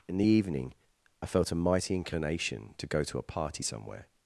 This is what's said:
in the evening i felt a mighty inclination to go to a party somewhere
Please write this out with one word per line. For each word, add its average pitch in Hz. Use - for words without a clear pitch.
in 92
the 101
evening 95
i -
felt 87
a 85
mighty 90
inclination 78
to -
go 76
to 67
a 58
party -
somewhere 52